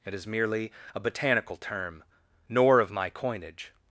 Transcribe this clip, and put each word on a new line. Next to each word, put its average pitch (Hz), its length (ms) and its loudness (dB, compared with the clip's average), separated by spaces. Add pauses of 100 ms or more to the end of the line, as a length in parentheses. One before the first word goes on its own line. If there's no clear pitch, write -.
It 98 80 -8
is 92 120 -10
merely 110 460 -2 (240)
a 104 40 -4
botanical 113 580 0
term, 87 460 -10 (460)
nor 127 300 6
of 98 120 0
my 95 180 -2
coinage. 90 640 -8 (160)